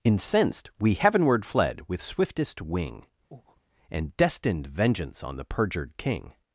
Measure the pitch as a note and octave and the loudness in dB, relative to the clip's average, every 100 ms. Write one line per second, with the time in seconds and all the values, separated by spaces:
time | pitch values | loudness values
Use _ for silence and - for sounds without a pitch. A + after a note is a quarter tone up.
0 | - G2 - G#3+ D3+ - - _ A2 G2+ | 4 2 4 2 2 0 -10 _ 2 4
1 | G3+ G#3+ D3+ A#2+ - B2+ D#2 A1+ - F2+ | 4 4 4 2 2 2 2 -2 -8 -6
2 | - - F#3+ - D3+ - D#2+ F2 D2 A1+ | -4 -2 -2 -2 -4 -4 -4 -2 -4 -8
3 | - _ _ C3+ _ _ _ _ _ D#2+ | -20 _ _ -20 _ _ _ _ _ -6
4 | D#2 - E3+ - B2+ E2 C#2 D2 A#2 G2 | -6 2 2 2 -2 -2 -6 0 0 0
5 | D2 - B1+ C2 C2+ - G#2 E2+ C#2 - | -4 -8 -10 -10 -8 -2 -2 -2 -8 -6
6 | C#3 F#2 G1+ _ _ | -6 -6 -8 _ _